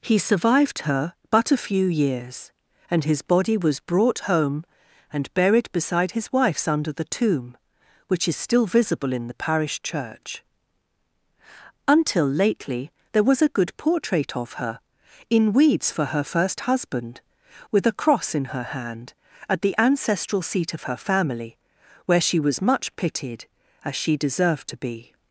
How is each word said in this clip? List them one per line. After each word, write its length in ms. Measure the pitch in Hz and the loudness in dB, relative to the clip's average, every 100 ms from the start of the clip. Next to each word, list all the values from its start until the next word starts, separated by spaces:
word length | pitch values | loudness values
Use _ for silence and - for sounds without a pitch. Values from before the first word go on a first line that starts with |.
He 160 | - 220 | 2 0
survived 600 | - 185 226 262 294 - | 2 2 4 4 2 -2
her 340 | 151 135 160 _ _ | -2 -2 -2 _ _
but 220 | 220 - | 0 2
a 60 | 269 | -2
few 280 | - 190 185 | 0 0 0
years, 680 | 160 139 127 123 - - _ _ _ _ | 2 0 0 -8 -14 -20 _ _ _ _
and 140 | 170 | -2
his 180 | 143 151 | 0 -2
body 360 | - 175 196 220 | 2 2 2 0
was 240 | 165 139 | 0 -2
brought 380 | - 175 240 - | -2 2 2 0
home 440 | - 170 143 147 - _ _ _ _ | 0 0 0 -2 -8 _ _ _ _
and 220 | 147 135 | -6 -4
buried 360 | - 185 226 - | 0 2 2 0
beside 400 | 175 - 175 180 | -6 -2 -2 -2
his 200 | 226 - | -4 -2
wife's 360 | 262 254 160 - | 0 0 0 -2
under 240 | 151 147 | -2 -2
the 120 | 147 | -6
tomb 520 | 156 - 233 147 123 - _ _ _ _ _ | -8 -2 0 0 -4 -18 _ _ _ _ _
which 200 | 180 - | -2 -2
is 80 | - | -4
still 300 | - 240 214 | 0 2 4
visible 480 | 233 233 160 135 | 2 2 -2 -2
in 140 | 127 120 | -4 -6
the 80 | - | -8
parish 480 | - 160 151 - | -2 0 -2 -6
church. 600 | - 156 117 110 - - _ _ _ _ _ _ _ _ _ _ - - - _ - | -6 -8 -8 -14 -16 -16 _ _ _ _ _ _ _ _ _ _ -20 -20 -20 _ 2
Until 380 | 311 311 180 139 | 4 4 0 0
lately 640 | 147 208 - - 123 139 _ _ | 2 2 0 -6 -6 -6 _ _
there 120 | 220 | 2
was 160 | 214 262 | 4 4
a 140 | 302 | 2
good 220 | - 180 - | 2 -2 0
portrait 580 | 302 349 - 175 139 127 | 0 0 0 -2 0 -6
of 180 | 120 | -8
her, 260 | - 120 117 _ _ _ - _ | -6 -6 -6 _ _ _ -20 _
in 240 | 226 220 | 4 4
weeds 380 | 214 311 208 - | 6 4 4 -2
for 140 | - 143 | -4 -2
her 180 | 151 | -2
first 380 | 143 170 185 - | -2 0 0 -2
husband, 600 | - 254 - 127 117 120 _ _ _ - - | -2 -2 -2 -6 -6 -14 _ _ _ -20 0
with 160 | 208 220 | 2 2
a 60 | |
cross 420 | - - 247 - | 2 2 2 0
in 120 | 156 131 | -4 -4
her 180 | 135 | -6
hand, 500 | 120 131 120 113 120 _ _ _ - | -8 -8 -8 -10 -14 _ _ _ -4
at 140 | 185 | 0
the 140 | 202 202 | 0 2
ancestral 640 | 240 277 - 202 - 196 | 2 2 0 -2 -2 -4
seat 320 | - 190 165 | -2 -2 -2
of 100 | 160 | -6
her 140 | - 123 | -8 -6
family, 600 | - 190 160 117 113 _ _ _ _ - - | 0 0 0 -2 -10 _ _ _ _ -12 2
where 140 | 175 | 2
she 180 | - 170 | 4 2
was 220 | 143 - | 2 2
much 340 | 202 262 - - | 0 0 -4 -6
pitied, 500 | 165 - 127 117 - _ _ _ 151 | -6 -4 -10 -12 -16 _ _ _ -8
as 100 | 139 | -4
she 220 | - 151 | -2 0
deserved 520 | 143 - 180 151 - | 0 2 0 0 -6
to 80 | 131 | -8
be. 360 | 123 113 120 _ _ | -8 -8 -14 _ _